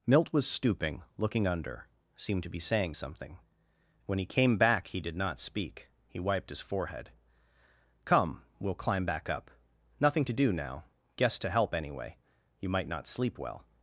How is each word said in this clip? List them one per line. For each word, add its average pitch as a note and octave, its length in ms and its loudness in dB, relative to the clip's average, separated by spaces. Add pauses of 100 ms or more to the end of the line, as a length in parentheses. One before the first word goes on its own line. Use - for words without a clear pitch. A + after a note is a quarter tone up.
Milt D3+ 260 6
was C#3+ 160 4
stooping, E2 540 0 (140)
looking G#2+ 280 0
under; D#2+ 420 -4 (280)
seemed F#2+ 260 -2
to F2 80 -8
be F2 80 -8
saying F2 380 0
something. - 460 -10 (680)
When F#2+ 120 0
he F#2 60 0
came B2+ 320 4
back, A2 320 4
he F#2 120 -4
did D#2+ 160 -6
not F#2 240 -4
speak. - 480 -6 (180)
He - 140 -10
wiped F#2+ 300 -2
his - 100 -4
forehead. D#2+ 500 -6 (920)
"Come. G2 380 2 (180)
We'll G2 180 -2
climb F#2+ 260 0
back E2 240 -4
up. D2 220 -6 (480)
Nothing D3 260 4
to B2+ 80 -2
do, A#2+ 200 2
now. C#2+ 320 -6 (320)
Guess B2 220 2
to F#2 120 -4
help, G#2 240 2
anyway. C#2+ 420 -6 (440)
You F#2+ 80 -4
might F#2 180 -2
not D#2 220 -6
sleep B2 280 -4
well." B1 280 -10 (180)